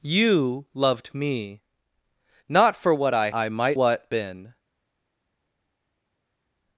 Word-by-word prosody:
You 150 - +2
loved 130 -3 -1
me, 120 -8 -6 0.9
not 205 +8 +5
for 175 - +1
what 140 -3 0
I 110 -2 +1
I 115 -1 -2
might 120 +5 -1
what 125 -4 0
been. 100 0 -7
130 Hz, 95 wpm, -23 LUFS, 110-145 Hz, 0.9 s, not